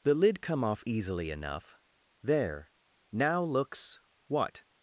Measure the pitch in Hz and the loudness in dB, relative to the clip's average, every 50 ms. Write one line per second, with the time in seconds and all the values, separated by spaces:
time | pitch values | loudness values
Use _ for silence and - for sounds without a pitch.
0 | _ 143 143 156 185 214 214 - - - 165 139 123 107 107 - - 120 113 110 | _ 4 4 6 6 4 4 2 -4 -2 0 0 2 0 0 -2 -2 -2 -2 -2
1 | 98 92 92 87 82 80 76 76 73 73 69 78 - - - _ _ _ _ _ | -2 -2 -2 -2 -2 -4 -6 -6 -6 -6 -6 -8 -10 -14 -20 _ _ _ _ _
2 | _ _ _ _ - 117 151 151 120 85 73 73 73 _ _ _ _ _ _ _ | _ _ _ _ 0 0 2 2 2 -2 -4 -6 -12 _ _ _ _ _ _ _
3 | _ _ 107 107 139 151 170 180 175 165 139 131 139 _ - - - - - - | _ _ -2 0 0 2 2 0 -2 0 0 0 0 _ -4 -6 -6 -6 -8 -12
4 | _ _ _ _ _ _ 139 147 113 - _ - _ _ _ _ | _ _ _ _ _ _ 0 0 0 0 _ -16 _ _ _ _